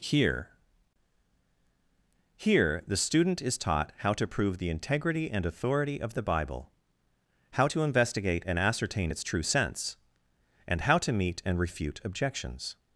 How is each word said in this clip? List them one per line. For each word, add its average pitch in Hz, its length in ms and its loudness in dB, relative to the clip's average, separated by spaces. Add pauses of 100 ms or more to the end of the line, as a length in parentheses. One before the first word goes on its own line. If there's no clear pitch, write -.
Here 80 480 2 (1900)
here 90 520 4
the 98 100 0
student 175 420 2
is - 200 -4
taught 76 380 0
how 104 160 0
to 110 120 0
prove 98 320 -2
the 87 140 -2
integrity 151 580 -2
and 98 160 -2
authority 139 560 -2
of 113 140 -6
the 117 80 -4
Bible, 76 480 -2 (800)
how 139 160 2
to 156 180 0
investigate 117 640 2
and 90 100 0
ascertain 95 540 0
its - 140 -6
true - 180 -2
sense, - 560 -2 (680)
and 85 140 0
how 147 180 4
to - 120 0
meet 92 360 0
and 90 120 2
refute 85 460 -2
objections. 90 720 -6 (200)